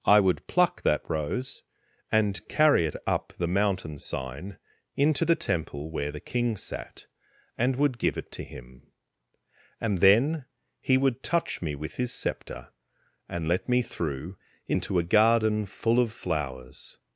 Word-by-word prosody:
I 105 - +8
would 95 -3 +1
pluck - - +2
that 75 - +1
rose, 80 - -2 0.5
and 105 -5 +1
carry 150 - +4
it 75 - -3
up - - -1
the 85 - 0
mountain 95 -5 0
sign 70 +12 -5 0.4
into 150 +3 +3
the 170 +1 +4
temple 80 - -3
where 75 -2 -2
the 75 - -7
King 120 +1 -1
sat, - - -8 0.5
and 125 +2 +2
would 135 -3 +1
give - - +1
it - - -7
to - - -5
Him; 65 +1 -13 0.9
and 105 -5 0
then 125 - +5 0.3
He 130 - +3
would 135 -1 +1
touch 170 -1 -1
me 75 -4 -2
with 75 +3 -7
his 125 -1 -1
sceptre, - - -5 0.6
and 85 -2 -3
let 90 +8 0
me 125 0 +4
through 85 - -4 0.3
into 95 - 0
a 85 - +3
garden 110 +3 +4
full 115 +4 +1
of 120 -3 +2
flowers. 65 - -4
100 Hz, 155 wpm, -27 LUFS, 80-125 Hz, 0.9 s, I